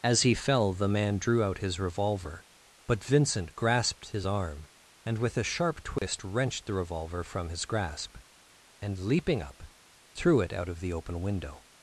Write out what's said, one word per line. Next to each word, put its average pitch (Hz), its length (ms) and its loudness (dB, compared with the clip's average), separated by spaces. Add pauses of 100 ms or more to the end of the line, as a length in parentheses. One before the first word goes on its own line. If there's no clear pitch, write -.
As 120 200 4
he 120 100 6
fell 107 400 2
the 98 140 0
man 104 320 2
drew 117 240 4
out 95 160 0
his 92 200 -2
revolver, 95 640 -2 (440)
but 113 160 0
Vincent 135 520 2
grasped 117 540 0
his 95 180 -4
arm 85 440 -2 (360)
and 113 140 -2
with 117 180 0
a 120 60 2
sharp - 400 -2
twist - 400 -4
wrenched 117 440 -2
the 104 80 -2
revolver 85 480 -4
from 87 260 -4
his 85 160 -6
grasp, 92 540 -4 (640)
and 101 180 -4
leaping 123 420 2
up, - 220 -10 (500)
threw 160 280 4
it 90 120 -2
out 90 160 -4
of 85 120 -8
the 90 120 -2
open 85 280 -4
window. 92 440 -4 (180)